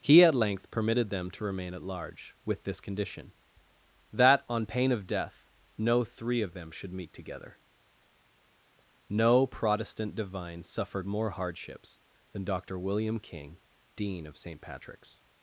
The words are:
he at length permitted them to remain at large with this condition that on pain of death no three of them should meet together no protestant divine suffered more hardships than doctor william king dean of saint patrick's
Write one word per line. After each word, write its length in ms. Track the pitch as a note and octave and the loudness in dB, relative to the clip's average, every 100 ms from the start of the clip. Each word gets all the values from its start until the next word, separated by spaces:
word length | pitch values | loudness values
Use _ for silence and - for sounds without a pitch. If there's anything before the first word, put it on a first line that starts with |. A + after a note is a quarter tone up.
he 200 | - D#3+ | 10 10
at 100 | E3+ | 10
length 380 | C#3 G#2+ G2 - | 6 0 -2 -4
permitted 400 | A#2 G#2+ A#2 A2 | -2 2 2 0
them 180 | F#2+ F2+ | -2 -4
to 120 | - | -4
remain 320 | G#2 F#2+ F2+ | -4 -4 -6
at 80 | F2 | -6
large 520 | F2 F#2 D#2+ E2+ - - | -6 -6 -8 -12 -20 -10
with 200 | - G2+ | -4 -2
this 180 | - F#2 | -2 -6
condition 520 | - G2 G2 - C#2 _ _ _ _ _ _ _ _ | -6 -4 -4 -8 -16 _ _ _ _ _ _ _ _
that 320 | G#2+ B2+ C#3 - | 6 6 6 2
on 160 | A#2 | -2
pain 260 | A2 B2+ C3 | 0 0 2
of 140 | A#2 | 0
death 460 | F#2+ G2+ E2 - _ _ _ - | 0 -2 -2 -8 _ _ _ -2
no 260 | A2 A#2+ | 2 2
three 380 | A#2 - A#2 A#2+ | 2 -4 -2 0
of 120 | G2 | -2
them 180 | F2 E2 | -6 -12
should 200 | - F#2 | -10 -8
meet 220 | F#2 E2 | -8 -10
together 460 | - D2+ C#2 - - _ _ _ _ _ _ _ _ _ _ _ _ _ _ _ | -12 -12 -12 -12 -18 _ _ _ _ _ _ _ _ _ _ _ _ _ _ _
no 380 | G#2 A#2 B2 | 2 6 6
protestant 720 | C3 - G#2+ G#2 G#2+ - G#2+ | 4 0 0 0 -2 -4 -4
divine 480 | F#2 G2 F#2+ F2 E2+ | -4 -6 -6 -8 -10
suffered 440 | - - G2 G2 | -8 -4 -4 -4
more 260 | F#2 G#2 A2 | -2 -2 -2
hardships 680 | F#2+ F2+ E2+ - C2 - - _ _ _ | -2 -6 -6 -12 -14 -16 -20 _ _ _
than 140 | G#2 | -6
doctor 340 | F#2+ F#2 - F#2 | -2 -2 -4 -6
william 400 | F#2+ G#2 A2 A2+ | -2 0 0 -4
king 380 | - D#2 C#2+ E2 _ _ _ - | -8 -12 -12 -16 _ _ _ -6
dean 280 | G2+ F#2 | -4 -4
of 120 | D2+ D2 | -10 -12
saint 240 | E2+ D#2+ | -14 -12
patrick's 600 | - C2+ - - - - _ _ | -12 -14 -14 -18 -20 -20 _ _